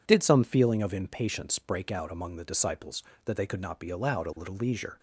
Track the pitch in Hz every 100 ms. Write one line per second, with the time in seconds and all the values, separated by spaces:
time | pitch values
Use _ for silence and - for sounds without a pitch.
0 | - 208 - 143 117 131 120 110 101 98
1 | 95 - 110 - - - - 92 95 95
2 | 78 85 87 85 87 80 87 78 - -
3 | - - - 107 98 95 92 85 82 90
4 | 135 110 82 80 85 98 120 110 - -